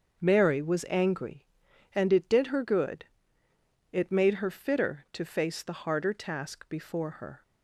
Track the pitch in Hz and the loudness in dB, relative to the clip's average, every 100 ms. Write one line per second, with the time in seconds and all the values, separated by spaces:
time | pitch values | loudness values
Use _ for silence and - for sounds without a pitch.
0 | _ _ 175 208 185 139 156 175 - 185 | _ _ 2 4 4 2 0 -2 -2 0
1 | 185 185 123 143 _ _ _ _ _ 202 | 0 0 -6 -12 _ _ _ _ _ -2
2 | 190 190 - 233 262 277 240 196 139 - | 4 4 6 2 2 -4 0 0 0 -6
3 | - _ _ _ _ _ _ _ _ 185 | -16 _ _ _ _ _ _ _ _ -4
4 | 175 190 190 202 196 - - 277 160 147 | 0 4 4 2 -6 -6 -2 0 0 -4
5 | _ - 165 - 160 - - 170 - 156 | _ -10 -6 -2 -4 -4 -10 -8 -4 -2
6 | 185 214 - 151 147 - - 156 - 170 | -2 -6 -8 -8 -10 -14 -12 -12 -8 -6
7 | 156 - - 135 _ _ | -6 -10 -16 -16 _ _